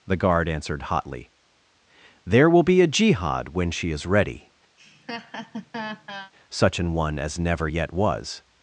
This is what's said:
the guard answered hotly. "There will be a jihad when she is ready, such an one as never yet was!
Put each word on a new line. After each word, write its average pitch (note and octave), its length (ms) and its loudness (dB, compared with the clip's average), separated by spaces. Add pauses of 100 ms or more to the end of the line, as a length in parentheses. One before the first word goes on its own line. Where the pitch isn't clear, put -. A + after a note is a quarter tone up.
the F#2+ 100 0
guard E2+ 320 2
answered D2+ 340 -6
hotly. C2+ 480 -6 (920)
"There B2 240 6
will E3+ 140 6
be F#3 180 6
a F3 60 6
jihad F2+ 640 0
when E2+ 200 -2
she E2 220 -4
is D2 140 -6
ready, E2+ 460 0 (2000)
such - 300 0
an F2 140 -2
one D#2 260 -2
as D2+ 220 -8
never E2+ 280 -2
yet D#2 280 -4
was! E2 500 -4 (180)